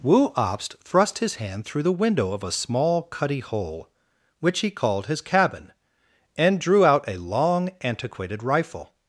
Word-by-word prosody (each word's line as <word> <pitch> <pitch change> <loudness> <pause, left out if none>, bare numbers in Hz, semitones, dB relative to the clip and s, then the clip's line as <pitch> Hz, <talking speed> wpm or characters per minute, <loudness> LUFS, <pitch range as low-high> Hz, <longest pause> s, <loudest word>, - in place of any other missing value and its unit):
Wu 255 - +5
Abst - - -2
thrust 195 +2 +2
his 225 -4 -2
hand 105 -1 -8
through 150 +6 -4
the 180 - +3
window 195 - +1
of 105 -1 -7
a 90 - -6
small 155 - 0
cuddy 145 -4 -4
hole, 85 -10 -7 0.5
which 175 +2 +1
he 210 -2 -1
called 100 - -2
his 155 0 -2
cabin, 185 +1 +1 0.6
and 180 +3 +4
drew 190 +3 +6
out 140 0 +5
a 95 - -5
long, 165 - 0
antiquated 105 -4 -6
rifle. 150 +6 -2
150 Hz, 165 wpm, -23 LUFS, 110-180 Hz, 0.6 s, drew